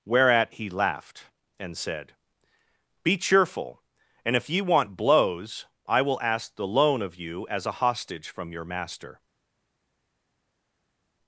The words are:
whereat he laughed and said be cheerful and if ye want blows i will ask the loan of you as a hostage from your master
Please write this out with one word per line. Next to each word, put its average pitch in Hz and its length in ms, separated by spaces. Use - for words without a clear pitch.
whereat 120 440
he 107 220
laughed 90 540
and 87 180
said 78 360
be 185 140
cheerful 180 680
and 123 120
if - 120
ye 180 120
want 143 360
blows 113 720
i 120 160
will 139 180
ask 113 340
the 101 120
loan 131 360
of 90 140
you 87 320
as 101 180
a - 140
hostage 113 480
from 85 240
your 82 120
master 87 560